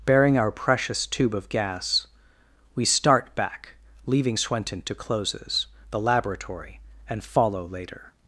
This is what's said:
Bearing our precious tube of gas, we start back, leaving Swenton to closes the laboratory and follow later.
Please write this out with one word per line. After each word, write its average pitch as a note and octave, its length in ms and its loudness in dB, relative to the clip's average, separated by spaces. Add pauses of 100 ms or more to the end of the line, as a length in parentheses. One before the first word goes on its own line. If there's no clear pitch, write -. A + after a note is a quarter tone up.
Bearing C#3 320 6
our G#2+ 140 2
precious - 540 0
tube A#2 300 0
of G2 140 -6
gas, G2 580 -2 (680)
we A#2+ 120 -2
start - 500 2
back, - 400 -6 (300)
leaving B2+ 340 0
Swenton G#2+ 460 -4
to G2+ 120 -6
closes - 720 -4 (240)
the G#2+ 80 -2
laboratory G#2 800 -2 (300)
and A2+ 140 -6
follow G2+ 420 0
later. F2+ 480 -12 (140)